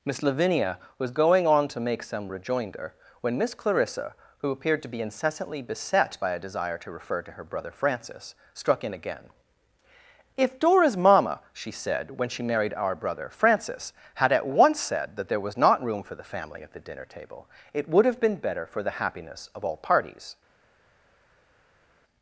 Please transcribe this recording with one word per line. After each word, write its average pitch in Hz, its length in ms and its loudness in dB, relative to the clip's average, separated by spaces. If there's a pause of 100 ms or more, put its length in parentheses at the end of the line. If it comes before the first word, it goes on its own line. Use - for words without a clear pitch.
Miss 135 200 -4
Lavinia 139 560 2 (180)
was 127 140 -4
going 170 340 4
on 147 220 6
to - 120 -6
make 117 220 -2
some 104 300 -8
rejoinder, 95 640 -6 (260)
when 120 180 -2
Miss 240 160 -2
Clarissa, - 600 -2 (240)
who 143 120 -4
appeared 147 340 -2
to 156 40 -12
be 117 140 -8
incessantly 135 600 -6
beset 120 580 -2
by 92 140 -2
a 87 60 -6
desire 87 400 -6
to - 120 -14
refer 85 320 -6
to 82 80 -14
her 87 120 -14
brother 80 280 -8
Francis, - 640 -6 (180)
struck - 320 0
in 107 80 -6
again: 80 380 -10 (1040)
'If 262 220 0
Dora's 330 380 6
mama,' 175 440 6 (120)
she - 180 -10
said, 82 480 -4
'when 123 80 0
she 120 160 -8
married 113 300 0
our 95 200 -2
brother 82 360 -6
Francis, - 640 0 (220)
had 131 180 4
at 123 120 2
once 190 360 6
said 78 340 -4
that 104 140 -6
there 107 100 0
was 98 160 -4
not 175 260 6
room 107 220 -4
for - 120 -12
the 78 120 -16
family 80 340 -10
at 76 120 -18
the 85 100 -14
dinner 69 220 -12
table, - 420 -16 (260)
it 147 140 -4
would 175 180 6
have 240 140 0
been 220 160 2
better 87 320 -4
for 107 160 -6
the 98 160 -4
happiness 87 560 -6
of 104 80 -10
all 80 140 -4
parties. - 580 -2 (1900)